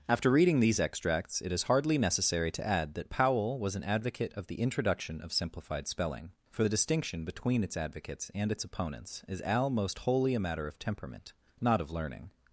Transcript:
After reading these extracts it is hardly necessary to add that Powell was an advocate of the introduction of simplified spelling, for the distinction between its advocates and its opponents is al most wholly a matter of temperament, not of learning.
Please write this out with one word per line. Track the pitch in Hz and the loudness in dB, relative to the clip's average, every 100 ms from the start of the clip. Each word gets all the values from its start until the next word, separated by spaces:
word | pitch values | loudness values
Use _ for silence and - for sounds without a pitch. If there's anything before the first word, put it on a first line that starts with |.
| - | 2
After | 120 131 | 4 6
reading | 139 180 147 | 6 6 6
these | 113 110 | 6 4
extracts | 78 - 85 80 - - | 0 0 0 0 -2 -6
it | - | -2
is | 87 - | -2 4
hardly | 131 151 151 | 2 4 2
necessary | 98 - 92 85 82 | 2 2 0 2 0
to | - - | -2 0
add | 92 78 | 0 0
that | 82 - | -6 -8
Powell | - 131 123 107 131 | 2 2 4 0 -2
was | 98 | -2
an | 95 | -2
advocate | 95 107 117 - 117 | -2 -2 -2 -4 -4
of | - 92 | -4 -8
the | 87 | -2
introduction | 117 - 104 87 - 78 | 0 2 0 0 -4 -8
of | 80 | -4
simplified | - 85 - - 73 71 | -4 -4 -8 -6 -6 -4
spelling, | - 85 64 87 _ _ | -4 -2 -4 -12 _ _
for | - | 0
the | 107 | 2
distinction | 104 - 160 - 85 | 2 2 0 0 -6
between | 80 - 123 123 | -6 -4 0 2
its | 92 87 | 0 -2
advocates | 78 76 - 78 - | -4 -6 -10 -10 -8
and | 98 104 | -2 -2
its | 107 | -2
opponents | - - 85 58 87 - - | -4 -4 -4 -6 -12 -14 -8
is | 92 | -6
al | - 113 139 | 0 0 2
most | 120 98 - | 0 -2 -2
wholly | - 131 131 | 0 2 2
a | 120 | 2
matter | 90 78 76 | 0 -2 -6
of | - | -6
temperament, | - 104 67 60 - _ _ _ | -6 -4 -8 -12 -18 _ _ _
not | 120 110 | 2 2
of | 76 | 0
learning. | 82 78 53 87 _ _ | -4 -4 -6 -16 _ _